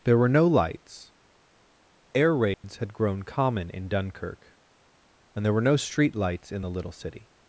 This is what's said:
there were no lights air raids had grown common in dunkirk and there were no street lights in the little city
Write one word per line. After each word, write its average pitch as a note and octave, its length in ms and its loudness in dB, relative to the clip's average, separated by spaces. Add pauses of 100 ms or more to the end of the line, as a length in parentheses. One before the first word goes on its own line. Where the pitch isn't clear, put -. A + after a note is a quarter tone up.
there A#2+ 140 4
were B2 120 4
no D3+ 180 6
lights - 640 -2 (1000)
air D#3 200 4
raids G2+ 420 -2
had G#2 140 -6
grown G2+ 300 -2
common A2 480 -2
in F#2 180 -10
dunkirk F#2+ 720 -6 (760)
and G#2 100 -4
there G#2+ 80 4
were A#2 160 4
no D3 60 6
street - 400 0
lights F#2 360 -4
in G2 120 -6
the F#2 80 -6
little F2+ 240 -8
city - 400 -14 (140)